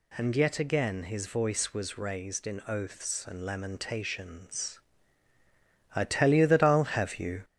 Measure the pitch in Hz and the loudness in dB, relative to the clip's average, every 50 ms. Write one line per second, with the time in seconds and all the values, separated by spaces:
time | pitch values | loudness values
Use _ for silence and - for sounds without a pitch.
0 | _ _ - - 120 120 120 135 151 147 - - 151 139 156 147 131 110 95 95 | _ _ -6 -2 -2 0 2 2 2 2 2 -2 -2 0 0 0 0 0 -2 -4
1 | 82 87 110 104 98 - - 120 113 110 104 - - - - 107 98 90 - - | -6 -6 -6 -6 -6 -4 -2 0 0 0 0 -2 -4 -4 -4 -6 -6 -6 -8 -6
2 | 104 101 98 92 92 98 95 - - 110 101 98 - - 110 104 101 95 - - | -6 -6 -4 -6 -6 -8 -8 -8 -6 -6 -8 -8 -6 -4 -4 -4 -4 -6 -10 -10
3 | - - - - - - 95 90 90 95 98 95 98 98 95 90 - - 123 110 | -8 -6 -6 -6 -8 -8 -8 -6 -6 -4 -4 -4 -6 -6 -6 -8 -6 -6 -4 -4
4 | 104 - - - 95 90 85 85 92 - - - - - - - _ _ _ _ | -4 -6 -6 -8 -10 -12 -14 -16 -16 -10 -8 -8 -8 -8 -10 -14 _ _ _ _
5 | _ _ _ _ _ _ _ _ _ _ _ _ _ _ _ _ _ _ - 101 | _ _ _ _ _ _ _ _ _ _ _ _ _ _ _ _ _ _ -2 -2
6 | 101 - - - 147 139 147 156 160 151 160 160 160 151 147 156 147 - - 120 | 0 0 2 4 6 6 8 8 8 8 8 8 8 6 6 6 4 2 0 -2
7 | 98 - - - 95 90 90 98 101 _ _ | -2 -2 -4 -6 -6 -6 -6 -8 -10 _ _